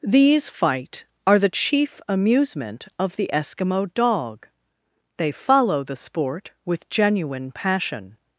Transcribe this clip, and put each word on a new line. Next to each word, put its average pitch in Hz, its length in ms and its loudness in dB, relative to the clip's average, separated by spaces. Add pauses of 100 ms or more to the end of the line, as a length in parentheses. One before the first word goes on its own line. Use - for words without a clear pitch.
These 277 460 4
fight - 560 -4 (220)
are 202 100 6
the 196 120 2
chief - 580 -2
amusement 190 800 0 (100)
of 185 200 -4
the 214 140 -2
Eskimo 185 640 -2
dog; 165 540 -2 (720)
they 156 140 0
follow 214 520 2
the 135 120 -8
sport 147 560 -6 (140)
with 175 240 -4
genuine 156 640 0
passion. 123 680 -4 (240)